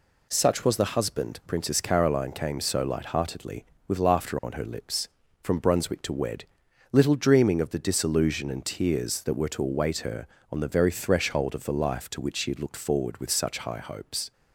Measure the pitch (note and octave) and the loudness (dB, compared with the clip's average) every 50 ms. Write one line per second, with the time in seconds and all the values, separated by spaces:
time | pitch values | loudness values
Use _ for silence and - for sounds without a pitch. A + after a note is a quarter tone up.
0 | _ _ _ _ _ _ - - - C#3 - - - B2+ A2+ - G#2 - - A#2 | _ _ _ _ _ _ -2 2 4 4 2 4 2 0 2 2 0 2 2 0
1 | G#2+ - _ - C2 A1+ A#1 - _ - F2 E2+ - - - - - - F#2 E2+ | 0 0 _ -4 -6 -6 -8 -14 _ -4 -4 -4 -2 -2 -2 -2 0 2 4 4
2 | E2+ D#2+ D2 C2+ C2 C2 - - D#2 D2+ D2 C#2 - - - C2+ C2+ C2+ B1+ - | 6 4 2 0 -2 -4 -4 -4 -4 -4 -2 -2 -4 -2 0 0 0 0 -2 -4
3 | - - - D#2 E2+ - - - - - G#1+ A#1+ - _ _ _ _ - G2 F#2 | -6 -2 0 0 0 -2 -6 -12 -10 -10 -10 -10 -12 _ _ _ _ -4 -2 2
4 | F#2 F2+ F2+ F2 - - - - - A#1+ - D2 A1 A2+ A#2 - _ - - - | 4 4 4 4 2 -4 -6 -4 -4 -6 -6 -8 -8 -8 -8 -10 _ -6 -6 -6
5 | - - _ _ _ _ _ _ - - F2+ E2 - F#2 F2 F2 E2 - - - | -6 -8 _ _ _ _ _ _ 0 0 0 4 4 4 4 4 2 -2 -6 -8
6 | - - D2 C2+ C#2 A#1 A1 - - _ _ _ _ _ _ _ _ _ - C3 | -6 -6 -4 -2 -2 -4 -4 -8 -12 _ _ _ _ _ _ _ _ _ 4 6
7 | C3+ C#3+ D3 B2+ - C3+ C#3 C3 B2 G#2 F2 E2 D#2+ D#2 - E2 - G2 F2 - | 6 6 4 2 6 6 6 8 8 6 4 2 0 0 -2 -2 -2 0 0 0
8 | - D#2+ D#2 D#2+ D#2+ D#2 D2 - C#2+ C#2 C2 C2 C2 - - - F#2 F2+ D#2 C2 | 0 2 4 4 4 4 2 0 -4 -6 -6 -6 -6 -8 -4 -2 0 0 0 0
9 | A#1+ A#1 - - - - C2+ B1+ D2+ D2+ - - C#2+ C2+ C2+ C#2+ D2+ D#2+ D#2+ - | -2 -4 -6 -4 -4 -4 -2 -2 -2 -4 -2 -4 -2 -2 0 0 0 0 0 -2
10 | - B1 A1+ A1 - _ _ _ _ _ - D2+ D2+ C#2+ - F2 F2 F2+ - - | -4 -6 -8 -8 -12 _ _ _ _ _ -4 -4 -4 0 2 4 4 4 2 -2
11 | - - F#2+ E2+ - - - D2+ C#2 C2+ - - - D2 C#2+ D2 D2+ C#2+ B1+ B1 | 2 2 2 2 2 -2 -2 -2 -2 -2 -4 -6 -4 -2 -2 0 0 -2 -2 -4
12 | - - - - B1+ C#2+ - - - - C#2 C2 D2 C#2 - - - - D2 C#2 | -8 -10 -10 -6 -6 -4 -4 -4 -4 -4 -4 -4 -6 -8 -8 -8 -2 0 0 0
13 | B1+ A#1+ - - C2 A#1+ - - - - - - - A#1 A#1 A1 - - G#1 G1+ | 0 -4 -6 -8 -4 -2 -2 -2 -2 -2 -4 -6 -6 -6 -8 -8 -8 -10 -12 -12
14 | - _ - - - - _ _ _ _ | -12 _ -8 -8 -8 -8 _ _ _ _